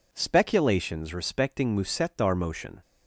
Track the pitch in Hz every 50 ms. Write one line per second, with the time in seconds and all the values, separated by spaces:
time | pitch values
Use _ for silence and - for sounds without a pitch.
0 | _ _ _ - - - - 170 208 - - 196 156 123 101 90 - - 85 80
1 | 80 78 80 87 87 - - - 131 135 _ - 135 120 107 101 95 - - -
2 | 165 170 _ - 113 95 92 90 87 82 80 - - - - - _ _ _ _
3 | _